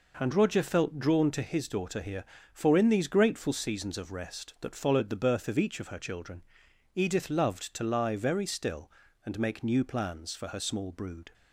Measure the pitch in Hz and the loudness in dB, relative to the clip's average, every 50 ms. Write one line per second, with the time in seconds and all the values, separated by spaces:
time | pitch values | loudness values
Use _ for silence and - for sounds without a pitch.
0 | _ _ - - 131 127 131 196 214 208 - 196 156 - - 175 160 - 156 147 | _ _ -6 -2 -2 2 4 4 4 6 4 2 0 4 2 2 2 2 -2 0
1 | 127 147 160 160 156 147 139 - - - - 160 131 - - 104 90 - - 110 | 2 4 6 6 6 4 2 0 -4 -2 -4 -4 -4 -2 -4 -4 -4 -4 -6 -8
2 | 85 101 98 95 - - - - - _ _ - - 156 151 180 214 233 220 196 | -6 -6 -8 -8 -10 -12 -20 -20 -20 _ _ 2 4 6 8 8 8 6 6 4
3 | 165 139 - 196 214 226 - - - 147 131 - - 123 110 98 95 101 87 101 | 2 4 4 4 4 4 2 -2 -4 -4 -2 -2 -2 -4 -4 -4 -4 -6 -6 -6
4 | 87 85 95 90 90 - - - - - _ _ - - - - - 143 139 135 | -8 -8 -8 -8 -8 -10 -12 -14 -14 -16 _ _ -10 -10 -10 -2 2 2 4 4
5 | 113 101 113 98 127 127 123 117 - - 104 117 110 104 - - - - 98 85 | 2 0 -4 0 2 2 2 0 -2 -2 -2 0 -2 -2 -4 -10 -10 -10 -10 -10
6 | - - 95 87 82 - 90 85 - _ _ _ _ _ _ _ _ _ _ 180 | -8 -8 -8 -8 -8 -12 -14 -14 -16 _ _ _ _ _ _ _ _ _ _ -2
7 | 185 185 185 180 - - 151 165 160 117 95 - - - _ - 117 113 120 120 | 0 2 0 -2 -2 0 0 2 2 0 0 -4 -12 -12 _ -4 -2 0 0 0
8 | 117 113 110 101 107 135 165 202 202 - - - - 107 82 73 82 _ _ - | 0 0 -2 0 0 0 0 -2 -4 -4 -6 -4 -4 -4 -4 -6 -12 _ _ -20
9 | _ _ _ _ _ 117 95 101 113 110 110 - - 113 117 131 127 - - 120 | _ _ _ _ _ -8 -4 -2 -2 -2 -2 -2 -2 0 2 2 0 0 -2 -4
10 | 107 90 85 80 82 - - - - 85 - 98 - - - 101 98 92 87 - | -4 -4 -6 -8 -10 -12 -10 -10 -10 -8 -8 -6 -4 -4 -4 -4 -4 -6 -8 -8
11 | 101 92 85 82 82 - _ _ _ _ | -8 -8 -8 -12 -14 -18 _ _ _ _